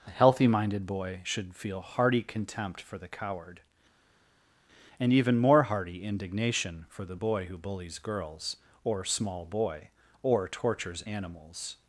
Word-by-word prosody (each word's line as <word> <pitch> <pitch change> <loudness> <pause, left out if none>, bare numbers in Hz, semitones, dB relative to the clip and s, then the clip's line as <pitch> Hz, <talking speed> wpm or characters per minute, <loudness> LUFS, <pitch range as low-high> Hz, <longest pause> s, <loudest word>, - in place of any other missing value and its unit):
A - - -13
healthy 130 0 +7
minded 105 -3 +2
boy 95 -1 -5
should 90 -3 -4
feel 95 -3 -7
hearty 125 +4 +3
contempt 105 -3 -6
for 100 - -12
the 90 -1 -15
coward, 90 -4 -8 1.4
and 125 0 +3
even 125 -2 +6
more 145 +5 +9
hearty 95 -5 -4
indignation 100 -3 -2
for 100 - -11
the 90 0 -11
boy 105 +1 -1
who 90 +1 -11
bullies 90 -2 -9
girls 95 -7 -5 0.3
or 105 -5 -1
small 95 -2 -1
boy, 95 -4 -3 0.3
or - - +3
tortures 85 0 -3
animals. 85 -6 -8
100 Hz, 140 wpm, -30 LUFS, 90-110 Hz, 1.4 s, more